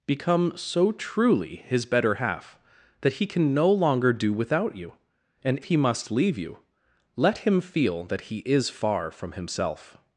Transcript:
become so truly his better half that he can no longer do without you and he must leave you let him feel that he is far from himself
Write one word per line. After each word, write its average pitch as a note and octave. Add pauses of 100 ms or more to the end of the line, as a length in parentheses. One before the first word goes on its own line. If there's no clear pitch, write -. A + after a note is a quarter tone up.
become F3
so F#3
truly E3+
his B2
better A#2
half G2 (420)
that C#3
he -
can D#3+
no D#3
longer C3+
do G#2+
without D3+
you F2 (500)
and C3
he F3
must B2+
leave C3+
you D#2+ (580)
let F3+
him F#3+
feel F#2
that F#2+
he G#2+
is C3
far F2+
from E2+
himself F2+ (200)